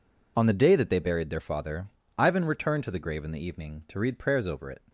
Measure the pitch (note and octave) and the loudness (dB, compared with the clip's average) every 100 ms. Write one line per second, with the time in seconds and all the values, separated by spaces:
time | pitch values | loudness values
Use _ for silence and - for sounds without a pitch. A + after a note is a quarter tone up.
0 | _ _ _ - A2+ G2 D3 F#3+ G#2 F2+ | _ _ _ 2 2 6 6 6 4 0
1 | F2 E2+ D#2 D#2+ - D2+ D2+ D#2 F#2+ _ | 0 -2 -2 -6 -4 -6 -4 -8 -8 _
2 | _ - D3+ F#3 D#3+ D3+ - D3+ B2 F2+ | _ 2 2 2 -2 -2 -2 -2 -2 -6
3 | D#2+ D#2 D2+ D#2 F2 E2+ D2+ D2+ - G2 | -4 -4 -6 -6 -6 -8 -12 -12 -10 -4
4 | A#2+ B2 - C#3 F#2 C#2+ C#2 C2 _ | -2 -2 0 0 0 -6 -8 -14 _